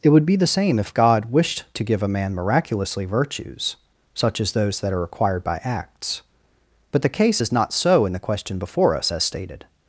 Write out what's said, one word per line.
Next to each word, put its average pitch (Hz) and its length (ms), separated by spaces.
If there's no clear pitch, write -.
It 156 60
would 151 160
be 185 100
the 185 120
same 180 340
if - 160
God 113 320
wished 143 380
to 117 100
give 107 180
a 101 60
man 98 260
miraculously 98 720
virtues, - 720
such - 260
as 107 120
those 101 280
that 98 120
are 90 100
acquired 92 400
by 85 220
acts. - 580
But 139 100
the 143 60
case 214 340
is 110 120
not 113 200
so 170 340
in 90 60
the 90 80
question 101 380
before 104 380
us, - 160
as 82 140
stated. - 420